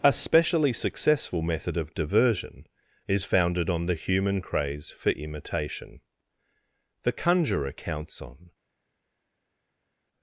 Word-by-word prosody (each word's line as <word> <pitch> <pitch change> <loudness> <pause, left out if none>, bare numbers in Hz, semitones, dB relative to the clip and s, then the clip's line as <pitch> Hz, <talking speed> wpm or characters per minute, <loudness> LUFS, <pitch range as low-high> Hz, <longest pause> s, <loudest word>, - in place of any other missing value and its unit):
A 140 - +8
specially 160 -3 +4
successful 115 - +2
method 80 0 -3
of 80 -1 -4
diversion 105 +6 0 0.4
is 95 -1 +4
founded 90 -2 +1
on 85 -1 -1
the 90 - +1
human 95 +3 0
craze 75 -3 -3
for - - -1
imitation 75 0 -6 1.0
The - - +2
conjurer 165 - +1
counts 75 +1 -6
on 85 +1 -14
90 Hz, 105 wpm, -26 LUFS, 80-110 Hz, 1.0 s, A